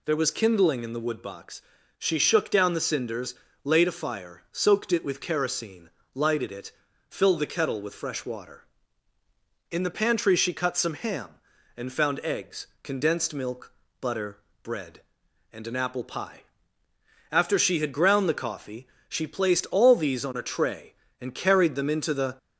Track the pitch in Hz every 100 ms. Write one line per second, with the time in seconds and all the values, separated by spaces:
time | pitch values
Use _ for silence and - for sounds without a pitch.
0 | - 156 151 - 226 220 180 127 117 117
1 | 117 110 101 90 - - _ _ _ _
2 | - 156 - 220 - 196 180 165 - 147
3 | 120 117 127 - _ _ 139 156 175 -
4 | 139 107 90 87 _ - 208 202 - 170
5 | 139 135 - 156 131 - 107 92 85 _
6 | _ 135 151 156 113 98 - _ _ _
7 | _ - 196 160 147 175 151 110 104 -
8 | 135 117 127 110 90 69 _ _ _ _
9 | _ _ _ _ _ _ _ 170 185 -
10 | 220 233 202 180 - 156 180 - 170 151
11 | 226 160 90 - _ _ _ - 127 143
12 | 147 139 160 123 - - - _ - 135
13 | 147 170 - 143 127 127 - _ _ _
14 | 127 117 104 98 _ _ - 110 85 82
15 | _ _ _ _ _ 110 113 127 127 127
16 | 117 131 98 - _ _ _ _ _ _
17 | _ _ _ 160 175 196 - 170 151 135
18 | 180 208 185 147 120 95 - 110 - _
19 | _ - 156 - 190 170 - 190 247 220
20 | 151 127 135 123 - - 143 90 - _
21 | _ _ 127 - 185 190 170 135 139 156
22 | 143 139 135 127 _